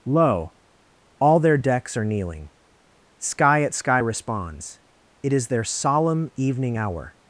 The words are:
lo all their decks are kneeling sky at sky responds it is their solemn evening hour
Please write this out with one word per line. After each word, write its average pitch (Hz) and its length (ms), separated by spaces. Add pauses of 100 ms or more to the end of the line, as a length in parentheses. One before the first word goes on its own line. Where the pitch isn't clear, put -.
lo 123 480 (640)
all 151 200
their 156 180
decks 127 380
are 110 100
kneeling 87 420 (680)
sky 147 440
at 143 120
sky 127 240
responds 104 840 (440)
it 139 100
is 131 160
their 113 160
solemn 160 720
evening 131 400
hour 90 420 (140)